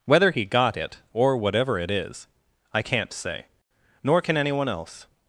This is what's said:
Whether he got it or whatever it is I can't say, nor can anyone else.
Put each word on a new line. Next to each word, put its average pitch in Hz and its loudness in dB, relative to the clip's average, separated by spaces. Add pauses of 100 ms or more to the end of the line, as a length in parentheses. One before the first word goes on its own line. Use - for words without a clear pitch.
Whether 175 6
he 120 -2
got 120 2
it 80 -8 (160)
or 131 2
whatever 110 0
it 87 -4
is - -6 (460)
I 110 0
can't 113 -2
say, - -10 (580)
nor 165 2
can 160 0
anyone 143 -2
else. 82 -10 (200)